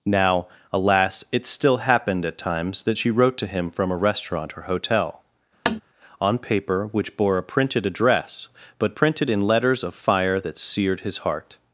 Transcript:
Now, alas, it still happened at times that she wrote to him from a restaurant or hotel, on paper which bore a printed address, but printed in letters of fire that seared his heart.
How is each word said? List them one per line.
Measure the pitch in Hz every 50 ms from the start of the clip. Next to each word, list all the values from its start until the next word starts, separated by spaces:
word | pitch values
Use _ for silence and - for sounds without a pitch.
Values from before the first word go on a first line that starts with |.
| _
Now, | 101 101 98 95 92 92 90 87 - - _ _ _ -
alas, | 95 92 101 98 95 95 95 - - - _
it | - 123 -
still | - - - - 139 127
happened | 120 110 131 123 113 - 104 95 90 85
at | 82 - -
times | - 92 85 82 82 92 98 - -
that | 113 110
she | - - 120
wrote | 107 117 123 131 127
to | - 110
him | 95 95 92 87 87
from | - - 98 92
a | 90
restaurant | 87 95 104 104 - - - 90 80 78 76 -
or | -
hotel, | - - 92 90 - - 117 107 87 78 - - _ _ _ _ _ _ _ _ _ - 226 220 _ _ _ _ - - - _
on | 95 98 113
paper | 123 - - 110 98 - - 92 95 104
which | 107 104 107 95 - _
bore | - 104 98 95
a | 92 90
printed | - - 135 135 135 - 120 95
address, | 98 85 - 107 127 117 85 - - - - - - _ - - - _
but | _ 110 104 -
printed | - 151 156 156 - 156
in | 135 110 101
letters | 101 101 113 113 120 127 131 120 -
of | 90 -
fire | - - - 101 95 92 95 95 95
that | - 82 78
seared | - - - - 107 101 95 95 92
his | - 104 85
heart. | - - 90 76 78 - _ - _ _ _